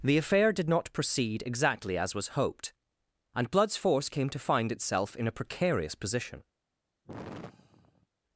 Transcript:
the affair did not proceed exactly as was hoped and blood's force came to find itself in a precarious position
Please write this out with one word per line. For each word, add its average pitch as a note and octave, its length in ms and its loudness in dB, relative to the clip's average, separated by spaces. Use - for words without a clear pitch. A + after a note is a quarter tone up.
the C#3 140 4
affair G3+ 340 4
did F#3 160 -2
not E3 260 2
proceed A2+ 520 0
exactly A#2+ 520 0
as F#2 180 -2
was G2+ 140 -4
hoped - 440 -2
and B2 160 0
blood's G3+ 260 2
force C#3+ 340 2
came C#3 220 -2
to C#3 80 -8
find A2+ 320 2
itself G#2 460 -2
in A2+ 100 -2
a A#2 60 0
precarious B2 640 -2
position - 480 -4